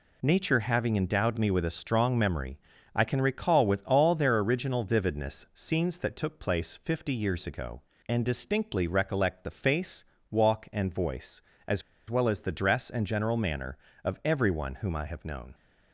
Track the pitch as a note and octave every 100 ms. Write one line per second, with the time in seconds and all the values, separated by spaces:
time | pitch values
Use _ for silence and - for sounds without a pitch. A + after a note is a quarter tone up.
0 | _ _ B2+ F#3 - B2+ G#2+ A#2+ A#2 G#2+
1 | F2+ G2+ A2+ A2+ G#2+ F2+ E2 - - A2+
2 | B2 A#2+ G#2 D#2+ C2 C2+ _ - _ -
3 | A2+ C3+ C3+ - - D#3+ A2 G2+ - C3
4 | D#3+ E3 C#3 A2+ G2+ B2 C3 B2 G2 A2+
5 | F#2 D2 C#2 - - - - D#3+ F3 E3+
6 | - - D#3 - - F2 E2 - - D#3+
7 | - B2 G#2 F2 - - A#1+ A#1+ _ _
8 | - A#2+ A#2 B2 - G#3+ A3 G2+ E2+ F#2+
9 | F#2+ G2 F#2 - F2+ - C3+ D3+ F#3 -
10 | - _ _ G#2+ A2 A2 - G#2+ F#2+ F2+
11 | E2 C2 - - _ _ - G2+ - _
12 | - B2 A#2+ G#2 - E2 F#2+ A#2+ - A#2+
13 | F#2+ G#2+ G#2+ A#2 G2 C#2+ C2 - _ _
14 | - - D3+ D#3 A2 D#2+ C#2 C2 G2+ D#2+
15 | D2 D2 E2 C#2 B1 - _ _ _